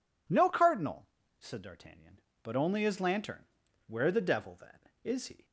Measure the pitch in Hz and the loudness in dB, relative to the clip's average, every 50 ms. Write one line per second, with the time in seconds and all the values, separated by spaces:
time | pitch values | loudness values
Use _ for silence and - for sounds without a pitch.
0 | _ _ _ _ _ - 156 269 359 359 - - 339 339 320 214 151 117 - - | _ _ _ _ _ 0 4 4 4 4 4 4 4 4 4 2 -4 -6 -6 -8
1 | - _ _ _ _ _ _ _ - - - 107 90 98 85 - - 85 85 82 | -16 _ _ _ _ _ _ _ -14 -12 -12 -12 -12 -14 -18 -18 -20 -20 -20 -20
2 | 78 82 92 98 _ _ _ _ _ 113 113 131 147 175 202 214 214 214 190 - | -20 -20 -20 -20 _ _ _ _ _ -2 0 0 2 2 0 0 0 0 0 0
3 | 185 180 185 220 202 - 98 - - _ _ _ _ _ _ _ _ - 113 113 | 0 0 0 0 -4 -8 -12 -12 -16 _ _ _ _ _ _ _ _ -10 -4 0
4 | 131 170 185 226 185 170 135 110 101 98 90 - - - - - _ _ _ _ | 0 2 2 2 2 2 0 0 -2 -8 -18 -18 -20 -20 -20 -20 _ _ _ _
5 | _ - 254 254 - - - - _ _ | _ -4 -4 -4 -6 -10 -16 -20 _ _